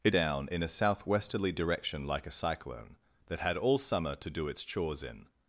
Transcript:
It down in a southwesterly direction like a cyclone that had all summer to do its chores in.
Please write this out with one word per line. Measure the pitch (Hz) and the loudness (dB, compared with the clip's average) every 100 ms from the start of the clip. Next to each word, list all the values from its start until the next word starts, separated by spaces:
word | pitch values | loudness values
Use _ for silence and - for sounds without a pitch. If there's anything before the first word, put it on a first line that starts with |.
It | 107 | 4
down | 95 78 71 69 | 4 4 0 -2
in | 87 | -2
a | 82 | 0
southwesterly | - 104 101 - 101 - - 95 | 2 2 2 2 0 2 0 0
direction | 85 82 82 - 78 69 | 2 2 2 -2 -4 -4
like | 71 - | -4 -4
a | |
cyclone | - 85 80 67 58 53 - _ _ _ | -4 -2 -4 -6 -12 -12 -20 _ _ _
that | 87 | -4
had | 90 82 | -2 2
all | 120 135 | 4 4
summer | - 95 78 | 2 0 0
to | 69 87 | -4 -6
do | 80 73 | -4 -4
its | 67 | -4
chores | - 101 82 73 | -6 -2 -2 -4
in. | 65 55 - _ | -8 -12 -20 _